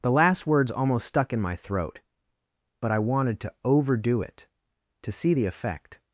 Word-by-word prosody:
The 125 - +1
last 170 +6 +5
words 140 -5 +3
almost 125 0 0
stuck 135 -4 0
in 115 - 0
my 90 -3 -3
throat; 90 -2 -6 0.8
but 115 - -2
I 110 - +2
wanted 120 0 0
to - - -7
overdo 125 -4 +2
it, - - -9 0.6
to - - -6
see 165 +12 +2
the 125 -11 +2
effect. 90 - -8
125 Hz, 175 wpm, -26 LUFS, 110-135 Hz, 0.8 s, last